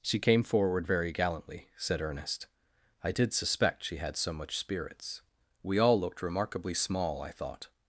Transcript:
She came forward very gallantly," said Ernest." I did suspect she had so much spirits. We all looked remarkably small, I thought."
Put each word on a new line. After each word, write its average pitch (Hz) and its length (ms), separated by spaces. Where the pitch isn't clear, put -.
She - 180
came 113 240
forward 92 420
very 87 260
gallantly," 85 640
said - 260
Ernest." 73 460
I 82 80
did 120 220
suspect - 520
she 82 120
had 76 200
so - 160
much 78 260
spirits. - 640
We 98 160
all 117 200
looked 87 240
remarkably 92 520
small, 85 480
I 71 100
thought." - 360